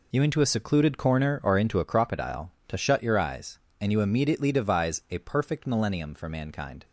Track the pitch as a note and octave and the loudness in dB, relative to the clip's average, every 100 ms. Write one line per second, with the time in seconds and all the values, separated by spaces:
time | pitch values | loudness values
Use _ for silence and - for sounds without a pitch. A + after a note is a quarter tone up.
0 | _ B2+ D3 D3+ C#3 - - D3 D3+ C#3 | _ 2 2 2 2 0 2 4 4 2
1 | C3 C3 C#3 C#3+ G2+ F#2+ A2 G2 D#2+ A2+ | 2 2 2 0 2 2 2 0 0 0
2 | A#2 D2+ B1+ B1+ E2+ _ - F#2+ - C#3 | 0 -2 -6 -6 -10 _ -10 -4 0 0
3 | A#2 G#2+ D#2 C2 - - _ _ G2+ G#2+ | 2 0 0 -6 -14 -20 _ _ 0 2
4 | G2+ A#2 C#3+ D#3 C#3+ C#3 G#2 F2 E2 D#2+ | 2 2 0 0 0 0 2 0 0 -4
5 | _ F2 - D3 - D3 - A#2 G#2+ F#2 | _ -10 -4 -4 -4 -6 -2 0 0 -2
6 | D2+ C#2 D#2+ D#2+ D2+ D#2 C#2 C2+ - | -6 -10 -8 -8 -8 -8 -10 -12 -18